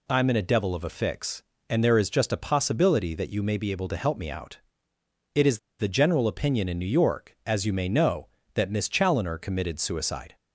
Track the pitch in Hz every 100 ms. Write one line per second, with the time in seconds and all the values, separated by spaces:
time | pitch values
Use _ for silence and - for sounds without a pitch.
0 | - 131 131 117 92 117 95 87 80 -
1 | 95 - - - _ _ _ 113 117 113
2 | 101 - - 101 - 147 - 120 190 131
3 | 87 80 87 104 104 104 104 92 92 -
4 | 143 151 78 71 - - _ _ _ _
5 | _ _ _ 147 143 117 _ _ 104 92
6 | 156 160 113 - 147 127 92 87 90 139
7 | 139 73 - _ - 110 104 95 92 120
8 | 160 85 - _ _ - 95 107 - -
9 | 190 139 92 82 - 95 87 80 - 82
10 | - 69 57 - _